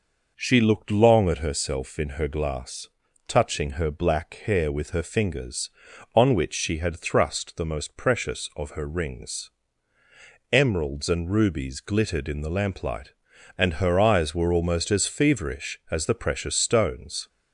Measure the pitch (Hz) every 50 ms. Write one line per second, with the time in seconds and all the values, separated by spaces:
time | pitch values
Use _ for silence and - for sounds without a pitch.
0 | _ _ _ _ _ _ _ - - - 131 123 110 110 107 - - - 107 104
1 | 110 117 113 113 101 87 78 71 80 76 71 - - - 71 67 65 - - -
2 | 78 69 69 - 78 69 69 78 73 71 67 64 62 - - - - _ _ _
3 | _ _ _ _ _ - - 123 113 - - - 78 69 65 82 85 76 73 -
4 | 87 85 78 78 - _ - - - - 104 90 78 76 71 73 73 - - 85
5 | 80 - - 117 107 92 76 69 64 62 - - - - _ _ - - - -
6 | - _ _ 110 123 139 123 90 73 - - - - - 82 76 82 87 78 -
7 | - - - 123 87 73 - - - - _ - 85 80 78 76 - - _ -
8 | - 127 120 - - - 62 - - - _ - 73 71 - 78 73 73 78 87
9 | 82 69 64 58 58 - - - - - _ _ _ _ _ _ _ _ _ _
10 | _ _ _ - - - - _ _ _ - 127 143 127 101 85 76 69 71 73
11 | - - 87 85 82 85 101 107 110 98 78 73 67 65 65 - _ - 101 107
12 | 110 - - 76 69 78 73 73 76 78 85 98 101 101 98 - - 69 57 57
13 | - - _ _ _ _ _ - - - - - 92 92 85 - 95 90 87 92
14 | 104 110 107 90 80 76 82 85 85 85 87 85 82 87 87 82 - - 104 95
15 | - - - - 147 147 143 107 80 69 64 67 - - - - _ _ 85 80
16 | - - - - - 82 71 - - 76 - - - - - 113 104 78 64 65
17 | - - - - - _ _ _ _ _